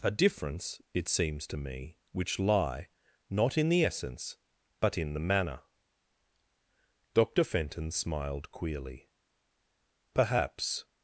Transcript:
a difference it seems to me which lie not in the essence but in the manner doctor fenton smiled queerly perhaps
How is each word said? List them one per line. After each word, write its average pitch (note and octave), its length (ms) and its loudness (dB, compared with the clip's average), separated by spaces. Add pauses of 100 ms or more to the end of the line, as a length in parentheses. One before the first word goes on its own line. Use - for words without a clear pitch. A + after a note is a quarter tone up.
a G#2 80 2
difference G2+ 680 -2 (120)
it F2 140 0
seems D#2 400 -2
to D#2 100 -6
me C#2 400 -8 (140)
which - 280 -2
lie F2+ 480 2 (420)
not G#2+ 280 2
in D#3 120 2
the F3 160 4
essence - 540 -4 (420)
but G#2 200 0
in D2+ 160 -2
the D2+ 60 -2
manner F2+ 400 0 (1500)
doctor A2+ 300 6
fenton D#2+ 460 -2
smiled C#2+ 600 -4
queerly C2+ 580 -6 (1040)
perhaps - 720 0 (200)